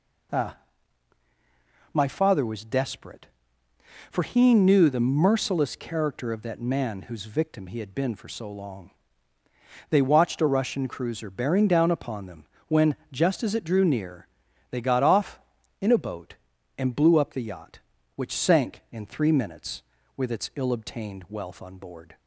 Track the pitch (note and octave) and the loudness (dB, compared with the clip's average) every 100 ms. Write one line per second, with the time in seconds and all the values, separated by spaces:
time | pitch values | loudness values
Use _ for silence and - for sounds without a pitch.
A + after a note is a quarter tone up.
0 | _ _ _ C#3 A2 - _ _ _ _ | _ _ _ -4 -4 -10 _ _ _ _
1 | _ _ _ _ _ _ _ _ _ D#3 | _ _ _ _ _ _ _ _ _ -2
2 | C#3 - G3 F3 A#2 G#2+ A2 B2+ C3 - | -2 0 2 2 0 -6 -4 -4 -2 -8
3 | F#2 - - _ _ _ _ _ _ - | -16 -20 -20 _ _ _ _ _ _ -20
4 | - - D#3+ A#3+ B3 A3+ F#3+ G3 D#3+ B2+ | -6 -4 0 4 6 6 6 6 6 4
5 | B2 C#3 F#3 A3 - F3 C#3+ - - E3 | 0 2 2 2 -2 -2 -2 -4 -8 -4
6 | D3+ - A#2 A2 A#2 G#2+ A#2+ C#3 B2+ G2 | -4 -4 -6 -6 -8 -6 -2 -2 -2 -6
7 | - A2+ G#2+ G#2+ D#3+ - F#2 A2+ G2 F#2+ | -8 -10 -4 -4 -4 -6 -10 -8 -6 -4
8 | C3+ G#2 - - G#2+ G2+ G2+ G2 F2+ _ | -4 -4 -12 -12 -12 -10 -12 -14 -18 _
9 | _ _ _ _ _ _ _ - - D3 | _ _ _ _ _ _ _ -20 0 2
10 | C3 D3+ F3 - D3+ C3+ B2+ C#3+ C3 - | 6 4 4 2 0 0 -2 -6 -6 -4
11 | A#2+ A2+ G#2 G2 C3 F#3+ G#3 E3+ E3 E3+ | -6 -6 -10 -4 0 2 4 4 2 0
12 | - G#2+ F#2+ E2 - _ _ D#3 D#3 C#3 | -4 -8 -10 -16 -20 _ _ 2 2 0
13 | _ B2+ E3+ - A3 A3 E3 F#3 F#3+ B2 | _ 0 0 0 -4 -4 0 2 2 2
14 | F2+ F2 - _ _ _ _ B2+ B2 B2 | -4 -12 -20 _ _ _ _ -4 0 4
15 | C#3+ G3 - - _ _ _ _ G3+ A3+ | 4 4 2 -14 _ _ _ _ 2 2
16 | A#2+ E2+ E2+ - _ _ _ - B2+ A#2+ | 0 -8 -12 -20 _ _ _ -4 -4 2
17 | D#3+ D#3+ C#3+ C3+ A2 E2+ F2 - _ _ | 4 4 2 -4 -8 -10 -14 -20 _ _
18 | _ - C3 - - D#3+ A2+ - _ A#2 | _ -10 -6 -2 4 4 2 -8 _ -12
19 | G#2 - D3+ D3+ G2+ E2+ - - _ _ | -10 -2 2 2 0 -8 -12 -12 _ _
20 | _ - B2+ A2+ - - B2+ A#2+ - A#2+ | _ -8 -4 -4 -6 -4 -2 -2 -6 -8
21 | G#2+ G2 F2+ G#2 F#2 - F#2 F#2+ F#2 E2+ | -8 -10 -10 -10 -10 -12 -16 -14 -14 -16
22 | D#2+ - | -18 -20